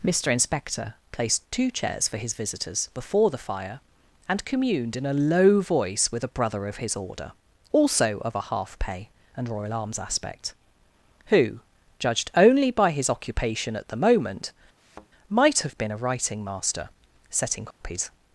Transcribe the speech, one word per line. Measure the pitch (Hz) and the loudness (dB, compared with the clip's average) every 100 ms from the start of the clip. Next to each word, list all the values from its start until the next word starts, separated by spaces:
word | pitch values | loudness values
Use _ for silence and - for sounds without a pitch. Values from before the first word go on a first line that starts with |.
Mister | 185 175 - | 2 0 2
Inspector | 120 - 147 - - 107 - _ | 2 2 -2 -4 -8 -8 -12 _
placed | - 117 - _ | -4 0 -2 _
two | - 254 | -2 -2
chairs | - - 98 - | 0 -4 -2 -4
for | 107 | -4
his | 117 | -6
visitors, | 107 107 - - 95 - | -6 -6 -6 -6 -6 -6
before | - - 202 220 | -8 -2 2 2
the | 139 | 2
fire, | - 98 95 117 _ _ _ _ - | -6 -8 -8 -12 _ _ _ _ -6
and | 196 | -6
communed | - 262 262 170 117 | -2 -2 0 0 -2
in | 127 | -4
a | 139 | -2
low | 143 147 175 190 202 | 0 2 6 8 6
voice | 185 160 92 104 - | 4 0 0 0 -2
with | 117 | -2
a | 123 | -4
brother | - 113 104 | -2 -2 -2
of | 101 101 | -6 -6
his | 110 | -6
order | 104 92 - 76 - _ _ _ | -6 -6 -10 -14 -16 _ _ _
(also | 294 294 - 113 101 | 4 4 4 2 0
of | 117 | -4
a | 104 - | -4 -4
half | 107 95 - | -4 -6 -4
pay, | - 92 101 _ _ - | -4 -4 -12 _ _ -10
and | 123 | -6
Royal | 107 104 | -6 -4
Arms | 113 107 107 | -4 -6 -8
aspect), | 95 - 101 - - - _ _ _ _ _ _ - | -6 -6 -6 -10 -12 -12 _ _ _ _ _ _ 4
who, | 196 110 107 _ _ _ _ | 4 4 -2 _ _ _ _
judged | 123 117 - | -2 -2 0
only | - 214 269 269 | 6 8 8 2
by | 233 190 | 4 2
his | 143 131 | 2 0
occupation | 123 - - 117 110 - | -2 -2 -2 -2 -2 -4
at | 110 - | -6 -6
the | 110 | 0
moment, | 202 240 107 98 - _ _ _ _ - _ _ _ | 4 4 2 -8 -12 _ _ _ _ -20 _ _ _
might | 214 294 - | 4 4 2
have | 143 - | -4 -4
been | 110 | -6
a | 107 | -2
writing | 123 127 - 107 | -2 -2 -4 -6
master, | 101 95 - - - _ _ _ _ | -8 -4 -4 -4 -10 _ _ _ _
setting | - 127 - | -4 -2 -4
copies. | 107 - - 87 - _ _ | -8 -12 -10 -8 -8 _ _